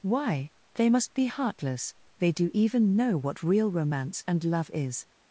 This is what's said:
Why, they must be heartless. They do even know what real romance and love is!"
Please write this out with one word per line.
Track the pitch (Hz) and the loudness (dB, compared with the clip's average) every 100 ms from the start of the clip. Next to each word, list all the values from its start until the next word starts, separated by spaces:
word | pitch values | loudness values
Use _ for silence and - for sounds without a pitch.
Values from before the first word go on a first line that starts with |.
Why, | 190 254 285 143 143 _ _ | 0 -2 0 -2 -4 _ _
they | - 233 | 0 2
must | 247 - | 2 0
be | - 254 | -2 -2
heartless. | - 254 - 139 127 - - - _ | -2 -4 -2 -4 -4 -8 -14 -20 _
They | 175 | 0
do | 165 175 | 2 0
even | 214 214 247 208 | 2 2 4 4
know | 196 247 170 | 4 2 0
what | 139 143 | -2 -4
real | 160 202 214 | 0 2 2
romance | 175 147 143 131 - - | 0 0 -2 -4 -8 -2
and | 170 | -2
love | 170 165 160 | 0 -2 -2
is!" | 160 135 123 - _ _ | -4 -4 -6 -12 _ _